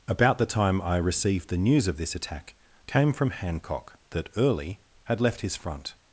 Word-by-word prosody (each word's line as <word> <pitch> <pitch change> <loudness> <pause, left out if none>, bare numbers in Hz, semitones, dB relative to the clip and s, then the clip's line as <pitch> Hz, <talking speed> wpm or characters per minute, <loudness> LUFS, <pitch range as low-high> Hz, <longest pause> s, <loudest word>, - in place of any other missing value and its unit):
About 125 +1 +4
the 115 - +4
time 95 -3 +2
I 90 -1 0
received 90 0 +1
the 90 - -1
news 125 +5 +4
of 90 - -1
this 80 -1 -4
attack, - - -9 0.3
came 145 +1 +4
from 140 -2 0
Hancock 85 -5 -7
that - - -5
Early 90 +8 +1 0.3
had 115 -1 -1
left 120 -1 +2
his 100 - -3
front. - - -9
100 Hz, 185 wpm, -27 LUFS, 90-120 Hz, 0.3 s, About